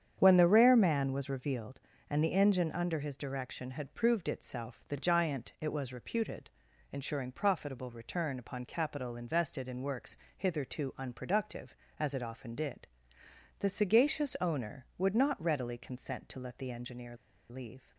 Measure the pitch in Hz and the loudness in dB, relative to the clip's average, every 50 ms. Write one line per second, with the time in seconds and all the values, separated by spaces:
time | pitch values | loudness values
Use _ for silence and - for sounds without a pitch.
0 | _ _ _ - 185 190 185 180 175 175 202 220 240 254 254 240 202 170 151 139 | _ _ _ 4 6 8 8 8 8 8 8 8 8 8 8 8 6 4 4 2
1 | 139 135 135 139 139 - 135 127 - 147 135 120 107 107 - - _ _ _ _ | 0 0 0 -2 -2 -4 -6 -4 -2 -2 -2 -2 -4 -8 -12 -16 _ _ _ _
2 | _ _ 160 151 156 160 - 190 202 208 190 185 175 160 - 170 175 175 165 147 | _ _ 0 2 2 2 4 4 4 6 4 4 0 0 0 -2 -2 -2 -2 -2
3 | 139 147 135 _ - 135 135 135 127 - - - 127 127 123 160 139 - _ - | -2 -4 -6 _ -6 -4 -4 -4 -6 -6 -8 -8 -8 -6 -6 -6 -8 -8 _ 2
4 | - 240 240 202 - 151 123 - - - - 123 117 117 - - - _ 147 139 | 2 2 2 2 0 -4 -4 -2 -6 -8 -6 -6 -6 -8 -12 -16 -8 _ -6 -2
5 | - 175 170 170 170 156 139 127 - - _ _ 156 156 - 147 139 123 131 123 | 0 2 2 2 2 0 -2 -4 -6 -10 _ _ -4 -4 -2 -2 -4 -6 -8 -10
6 | _ - - 233 220 151 107 - - - _ _ _ _ _ _ - _ - 143 | _ -4 -2 -2 -2 -2 -4 -10 -10 -16 _ _ _ _ _ _ -16 _ -8 -6
7 | - - 151 143 127 127 - - - 202 185 - - 143 135 120 131 123 117 117 | -4 -4 -4 -4 -4 -6 -6 0 0 0 0 0 -4 -8 -6 -6 -8 -8 -8 -12
8 | 117 - - 180 165 147 131 127 - - - 123 123 - - - 160 151 - 139 | -14 -6 -4 -2 -2 -2 -4 -6 -8 -8 -8 -8 -8 -6 -4 -4 -4 -4 -4 -6
9 | 127 120 120 120 120 117 160 170 170 - - 143 127 127 127 123 131 143 135 120 | -6 -4 -6 -6 -6 -2 0 0 0 0 -4 -6 -6 -6 -6 -4 -4 -4 -4 -6
10 | - - - _ - - _ _ - 185 156 156 135 _ - - 143 135 - - | -8 -12 -14 _ -20 -20 _ _ -2 0 0 0 -4 _ -4 -4 -4 -4 -4 -6
11 | 135 127 120 - 131 127 185 214 - - - - - 127 - _ _ _ _ _ | -8 -8 -6 -8 -2 0 0 0 0 -2 -10 -10 -10 -12 -16 _ _ _ _ _
12 | 156 139 143 127 120 113 113 - - 120 117 123 156 139 - - - _ _ _ | -2 -2 -2 -2 -4 -4 -8 -8 -10 -8 -6 -4 -4 -6 -6 -10 -18 _ _ _
13 | _ _ - - - - - - - _ _ _ - 196 - - 208 180 208 233 | _ _ -20 -20 -20 -20 -20 -20 -20 _ _ _ -2 0 2 2 2 6 6 6
14 | 269 294 - - 294 269 - - 185 175 160 139 113 104 101 - - _ _ - | 6 6 2 0 -2 -2 -2 -2 -2 0 0 -2 -4 -6 -8 -12 -16 _ _ -2
15 | 180 196 185 226 269 294 294 - 160 165 151 127 123 120 120 120 - - 127 120 | -2 2 4 4 2 2 0 -2 0 0 0 0 -2 -4 -6 -8 -6 -8 -8 -6
16 | - - 131 - - _ - 131 127 127 123 - 135 127 120 120 123 - 123 123 | -4 -4 -4 -6 -6 _ -10 -8 -8 -8 -8 -8 -8 -8 -6 -8 -8 -8 -10 -10
17 | 120 120 120 113 _ _ _ _ _ - 120 131 127 110 113 131 _ - _ | -10 -12 -12 -16 _ _ _ _ _ -12 -10 -10 -8 -10 -10 -14 _ -20 _